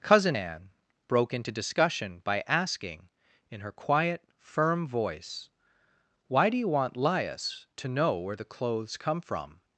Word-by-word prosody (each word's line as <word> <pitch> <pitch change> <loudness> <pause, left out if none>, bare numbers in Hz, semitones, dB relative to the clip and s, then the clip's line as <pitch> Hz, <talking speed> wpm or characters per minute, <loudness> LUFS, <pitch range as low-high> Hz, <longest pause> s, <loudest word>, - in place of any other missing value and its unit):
Cousin 200 -6 +7
Ann 90 - -5 0.4
broke 120 0 +3
into 120 -1 -3
discussion 110 - +1
by 100 0 +1
asking, 100 - -1 0.4
in 110 - -12
her 105 0 -8
quiet, 160 +9 +1 0.2
firm 165 +2 +1
voice, 120 -5 -4 0.8
"Why 155 +11 +5
do 245 - 0
you 235 -5 0
want 135 -5 +1
'Lias 230 - -1
to 135 - -6
know 145 - +2
where 95 +4 -6
the 110 - -9
clothes 115 -3 -4
come 155 +2 -2
from?" 80 - -8
130 Hz, 145 wpm, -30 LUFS, 105-165 Hz, 0.8 s, Cousin